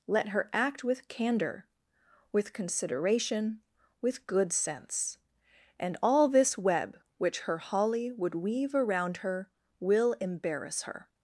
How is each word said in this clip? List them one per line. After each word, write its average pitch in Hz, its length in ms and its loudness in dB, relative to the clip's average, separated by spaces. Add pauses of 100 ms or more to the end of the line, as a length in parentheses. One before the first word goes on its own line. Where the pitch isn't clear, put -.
Let 208 220 0
her 202 220 -2
act 269 320 -2
with 254 240 -2
candor, 226 600 -2 (640)
with 208 220 0
consideration, 214 1080 -2 (400)
with 254 240 -2
good 190 260 0
sense, - 680 -4 (640)
and 180 220 -4
all 277 260 6
this 269 300 4
web 175 400 0 (200)
which 175 220 0
her 165 180 -4
holly 226 520 0
would 180 240 -2
weave 233 400 -2
around 185 440 0
her 185 320 -6 (280)
will 220 360 4
embarrass 170 720 -4
her. - 260 -12 (140)